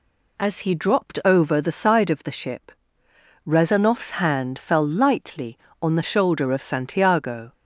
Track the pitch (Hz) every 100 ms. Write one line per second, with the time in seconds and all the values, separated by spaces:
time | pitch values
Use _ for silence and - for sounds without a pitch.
0 | _ _ _ - 202 - 190 165 190 262
1 | - - 196 185 151 151 160 - - 226
2 | 185 156 - - 131 123 - _ _ _
3 | _ _ _ _ - 160 165 208 214 233
4 | - - 170 139 127 135 - 160 147 170
5 | 277 247 - - 120 - _ _ 160 160
6 | - 214 185 156 131 135 - 135 127 -
7 | 190 170 127 117 117 _